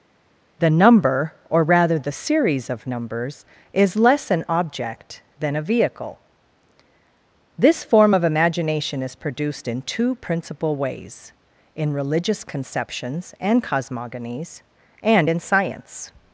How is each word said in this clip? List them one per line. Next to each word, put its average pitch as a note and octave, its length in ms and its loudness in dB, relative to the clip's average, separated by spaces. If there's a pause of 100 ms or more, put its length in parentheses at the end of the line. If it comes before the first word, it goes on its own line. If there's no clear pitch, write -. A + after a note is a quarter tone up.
(580)
The E3 120 4
number, D#3+ 640 4 (160)
or E3 140 2
rather E3 360 4
the C#3+ 120 -4
series F#3+ 580 0
of B2 180 -6
numbers, A#2+ 580 -6 (280)
is F#3+ 240 2
less A#3+ 340 4
an E3 180 0
object D3+ 760 -6 (160)
than D3 160 -2
a D#3 60 -2
vehicle. D#3+ 580 -2 (1400)
This C4 260 4
form G#3+ 300 6
of F3 100 2
imagination D#3 800 0
is C3 140 -8
produced D3 520 -6
in B2 140 -4
two B3 340 -2
principal D#3+ 600 -4
ways B2+ 560 -8 (440)
in D3+ 180 -2
religious D3+ 500 -2
conceptions - 960 -8
and A3+ 240 0
cosmogonies, A#2+ 1000 -8 (400)
and F#3 280 4
in E3 120 0
science. - 720 -4 (220)